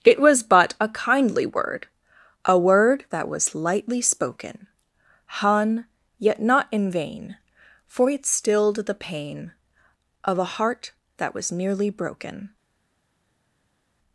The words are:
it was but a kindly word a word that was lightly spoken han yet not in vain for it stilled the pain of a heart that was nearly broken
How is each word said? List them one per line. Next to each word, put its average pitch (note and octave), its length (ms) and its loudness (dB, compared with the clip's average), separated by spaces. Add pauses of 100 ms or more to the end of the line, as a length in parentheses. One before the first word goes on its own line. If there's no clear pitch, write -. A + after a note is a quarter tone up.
it B3 160 8
was C#4 220 6
but F3+ 380 4
a A3 100 0
kindly A#3+ 560 0
word - 440 -6 (560)
a F#3 120 4
word G3+ 540 4
that D3+ 160 -4
was - 280 -4
lightly G#3 460 -4
spoken - 680 -6 (580)
han G#3+ 600 0 (320)
yet G#3+ 220 -6
not B3 300 0
in G3+ 200 -2
vain F3 460 -8 (500)
for B3+ 220 0
it C#4 160 -6
stilled G#3 520 0
the G#3 180 -6
pain D3 580 -12 (720)
of F#3+ 140 -2
a F3+ 60 0
heart A3 480 -4 (240)
that - 180 -6
was - 160 -8
nearly F#3+ 400 -2
broken - 600 -12 (1600)